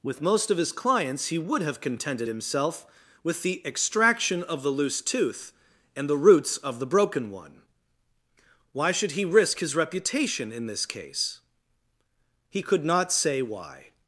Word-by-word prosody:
With 135 +1 -7
most 215 +6 +2
of 205 - +2
his 170 -2 0
clients 145 - 0
he 165 - -2
would 165 +2 -2
have 145 -7 -4
contented 120 -1 -4
himself 140 +8 -3 0.4
with 170 +1 -3
the 180 0 -2
extraction 225 -5 +3
of 160 -6 -6
the 145 - 0
loose 140 0 -1
tooth - - -2 0.4
and 140 +1 -5
the 145 - +2
roots 145 0 +7
of 135 -4 -7
the 135 - -5
broken 195 - +1
one. 85 -7 -17 1.1
Why 150 +6 +1
should 200 +3 0
he 200 0 -2
risk 215 +5 +4
his 160 -5 -3
reputation 185 - -1
in 115 0 -8
this 105 -2 -2
case? - - -4 1.1
He 195 - -4
could 185 -4 0
not 180 +2 +2
say 160 -7 +2
why. 110 -5 -10
160 Hz, 160 wpm, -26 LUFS, 135-185 Hz, 1.1 s, roots